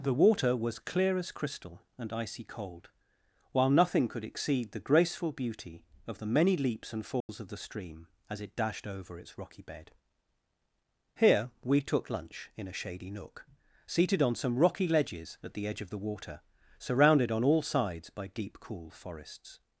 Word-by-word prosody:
The 135 -2 +1
water 140 - +6
was 115 -2 -3
clear 190 +1 +1
as 180 - -6
crystal 95 - -8 0.2
and 115 -3 -8
icy 115 0 -5
cold, 95 -7 -11 0.6
while 130 0 +4
nothing 160 -3 +5
could 115 0 -8
exceed 120 0 -2
the - - -10
graceful 165 +2 +4
beauty 110 - -8 0.2
of - - -7
the - - -10
many 165 - +4
leaps 125 -6 -3
and 110 -2 -6
falls 120 -5 -5
of 110 -5 -11
the 105 - -9
stream 85 -7 -10 0.2
as 105 -1 -7
it 105 - -11
dashed 110 -3 -3
over 95 -3 -9
its - - -17
rocky - - -13
bed. - - -15 1.2
Here 115 +4 +5
we 140 +3 +4
took - - -1
lunch - - -7
in - - -8
a 95 - -11
shady 90 0 -7
nook, 100 -1 -12 0.4
seated 185 +3 +3
on 120 - +3
some 120 0 -2
rocky 180 +4 +4
ledges 145 - 0
at - - -11
the 105 0 -5
edge 105 - -5
of 100 - -10
the 105 - -6
water, 105 0 -8 0.4
surrounded 140 -1 +5
on 110 +1 +1
all 155 +4 +5
sides 115 - -2
by 100 - -9
deep 100 +2 -9
cool 85 -8 -11
forests. - - -14
115 Hz, 180 wpm, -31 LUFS, 100-140 Hz, 1.2 s, water